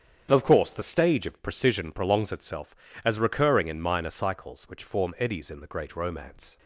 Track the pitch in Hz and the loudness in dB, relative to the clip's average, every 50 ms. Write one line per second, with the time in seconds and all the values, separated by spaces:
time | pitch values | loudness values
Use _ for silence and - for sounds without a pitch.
0 | _ _ _ _ _ - 135 131 - - 156 107 85 - - - 104 - - - | _ _ _ _ _ 4 4 4 8 8 8 8 8 2 -4 -4 -2 0 2 2
1 | 165 175 160 113 - 82 - _ - - - - - 127 110 95 82 80 - - | 4 4 2 0 -2 -6 -10 _ -8 -6 -4 2 2 2 2 2 -6 -8 -6 -4
2 | 95 92 101 107 107 - 92 - - - - 76 73 - - _ - - - - | 2 2 2 2 2 -2 -4 -6 -6 -6 -6 -8 -10 -14 -18 _ -20 -20 -20 -2
3 | - 117 110 107 113 113 - - 147 147 135 107 82 80 80 78 85 87 90 87 | -2 -2 0 2 0 -2 2 2 2 4 4 2 2 0 -4 -4 -2 -2 -2 -2
4 | 80 80 - - - 95 92 - - - 62 - - - - - - - - 101 | -2 -4 -4 -2 -4 -4 -4 -6 -12 -16 -16 -16 -18 -18 -16 -16 -14 -6 -2 -2
5 | 92 87 87 - 123 120 107 82 71 - 80 71 71 - - 85 76 73 - 85 | -2 -2 -2 -4 -4 -2 -2 -6 -6 -10 -14 -14 -16 -10 -8 -8 -8 -8 -6 -6
6 | 87 87 80 76 67 69 - - - - - _ _ | -6 -6 -6 -8 -12 -14 -12 -10 -10 -10 -10 _ _